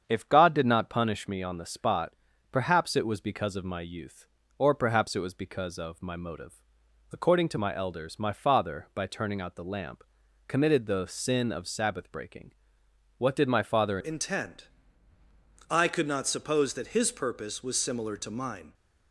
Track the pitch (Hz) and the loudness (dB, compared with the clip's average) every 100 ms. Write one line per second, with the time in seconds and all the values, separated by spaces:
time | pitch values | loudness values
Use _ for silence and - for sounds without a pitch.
0 | _ 113 - 147 170 151 123 117 - 120 | _ -4 6 8 8 6 4 4 2 0
1 | 113 101 - 95 90 87 82 - 120 92 | 0 -2 -4 -4 -4 -6 -10 -4 0 0
2 | 82 _ _ _ _ 131 123 175 - 139 | -2 _ _ _ _ -4 2 2 4 0
3 | 113 104 107 - 104 95 90 87 87 87 | 0 -4 -6 -4 -4 -4 -6 -8 -8 -12
4 | 69 - _ _ _ _ 139 135 120 113 | -14 -18 _ _ _ _ 2 4 2 2
5 | 107 107 90 - 92 - 90 87 82 85 | 0 -2 -4 -8 -10 -6 -8 -6 -10 -8
6 | 90 85 87 73 65 - _ _ _ _ | -10 -8 -8 -10 -14 -20 _ _ _ _
7 | _ - - 175 170 - 101 - 95 82 | _ 0 4 4 2 0 -2 -2 -6 -6
8 | 80 - 107 101 143 127 85 76 - - | -12 -4 -4 0 4 4 2 -8 -8 -6
9 | 95 - 107 101 90 - 87 98 76 64 | -6 -4 -4 -4 -6 -8 -8 -8 -8 -12
10 | _ _ _ _ - 131 156 147 104 98 | _ _ _ _ -4 0 4 4 2 -2
11 | 87 - - 127 120 82 87 - 107 90 | -2 -6 -2 0 0 -4 -8 -2 -2 -2
12 | - 76 65 - - _ _ _ _ _ | -10 -12 -12 -16 -20 _ _ _ _ _
13 | _ _ 127 135 135 117 101 110 104 95 | _ _ 0 4 4 4 4 2 4 0
14 | 160 156 - 185 101 - - _ _ _ | -4 -6 -4 -4 -4 -12 -20 _ _ _
15 | _ _ _ _ _ - - 160 170 170 | _ _ _ _ _ -20 0 2 2 0
16 | 151 139 123 135 - 151 135 - 117 226 | 0 0 -2 -4 0 2 2 -2 -2 0
17 | 247 - 123 - 104 - 127 120 - 120 | 0 0 -4 -4 -8 -8 -4 -2 -2 -2
18 | 107 104 - 113 131 104 78 _ _ _ | -4 -6 -6 -6 -6 -8 -14 _ _ _
19 | _ | _